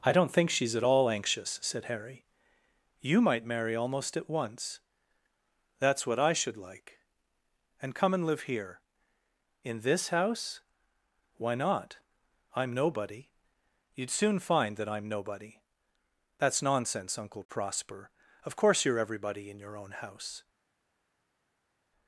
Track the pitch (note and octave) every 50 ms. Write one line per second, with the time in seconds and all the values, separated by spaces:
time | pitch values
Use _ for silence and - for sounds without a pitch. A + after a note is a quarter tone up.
0 | - C3+ C#3 F3+ F3 - - F3 E3+ E3+ - - B2+ A2+ A2+ A#2 A#2 B2+ C3+ C3+
1 | C3 A#2 A2 G#2 G2+ - - A#2 G2 - - - - - - - - - A#2+ G#2+
2 | G#2 A#2+ C3 A#2+ _ _ _ _ _ _ _ _ _ _ _ _ _ _ _ _
3 | - B2+ D#3+ A#3 A#3+ F3+ B2 A#2 A2+ A#2 A#2 A#2 A2+ A2+ A2+ A2+ A#2+ B2+ C3+ C#3
4 | B2+ - - E3 D#3+ - D3+ D#3+ C3+ G#2+ A2+ - - - - - _ _ _ _
5 | _ _ _ _ _ _ _ _ _ _ _ _ _ _ _ _ C3+ C3+ C#3 -
6 | - B2+ A#2 A#2 C#3+ D#3+ E3+ - - B2+ G#2+ G#2+ F#2+ F2+ G2 G2+ _ - - _
7 | _ _ _ _ _ _ _ _ _ _ _ _ _ _ _ _ - C3+ - -
8 | G3 F#3 F#3+ F#3 E3+ D#3+ D3+ - - - B2+ A2 G2 F#2 F2 - _ _ _ _
9 | _ _ _ _ _ _ _ _ _ _ _ _ _ B2+ A#2 A2+ G#2+ B2+ D#3 F3
10 | - - F3 E3+ F#3 A3 A#3 - - - - - _ _ _ _ _ _ _ _
11 | _ _ _ _ _ _ _ _ A2+ A#2 A#2+ B2 C#3+ F#3 G3 G#2+ - - - -
12 | _ _ _ _ _ _ _ _ _ _ - B2 C3 B2+ A#2+ B2+ C#3+ D#3+ C#3 A2
13 | G#2 G2 G#2 A#2 C#3 _ _ _ _ _ _ _ _ _ _ _ _ _ _ -
14 | B2+ B2+ - - G#3 G#3+ G#3 F3+ - - F3 D#3 A#2+ G#2 G#2 G#2 G#2+ G#2 G#2+ G#2+
15 | G#2 G#2+ G#2+ G#2 G2 G#2 G2+ G2 G#2 G#2+ - _ _ _ _ _ _ _ _ _
16 | _ _ _ _ _ _ _ _ C#3+ C3+ - - D3 C#3 C#3 C3 A#2+ - - A2
17 | F#2 F#2 - - G#2+ G2+ - G#2+ F#2+ _ - A2+ G2+ G2 - - - - G2 G2
18 | G2+ - _ _ _ _ _ _ - D3 - - - G#3 F#3 - - C#3 A#2+ A#2
19 | A2 G#2 A2+ G2+ G2+ G#2 G2 G2+ G2+ G2+ G2+ G#2 G2+ G2+ G#2 G#2 G2+ G2 G2+ -
20 | - G#2 - - - - - - _ _ _ _ _ _ _ _ _ _ _ _
21 | _ _ _ _ _ _ _ _ _ _ _ _ _ _ _ _ _ _ _ _
22 | _